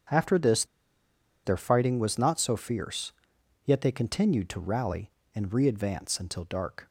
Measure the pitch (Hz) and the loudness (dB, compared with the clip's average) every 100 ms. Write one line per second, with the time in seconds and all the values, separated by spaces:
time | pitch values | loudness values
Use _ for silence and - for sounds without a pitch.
0 | - 147 - 185 120 110 - _ _ _ | 2 0 4 4 4 4 0 _ _ _
1 | _ _ _ _ - 92 - 123 123 123 | _ _ _ _ -2 -2 2 2 4 0
2 | 107 - 127 - - 110 - 113 - - | -2 2 0 0 -2 -4 -4 -6 -6 -10
3 | - _ _ _ _ _ - 139 135 - | -12 _ _ _ _ _ 0 2 2 -2
4 | 120 - 214 135 90 95 85 117 113 87 | -4 2 2 2 0 -6 -2 -2 -2 -4
5 | 98 _ _ 110 98 117 139 104 101 92 | -8 _ _ -6 -2 2 2 2 -4 -4
6 | - - 87 - 85 92 90 - - | -6 -6 -6 -8 -6 -4 -4 -8 -18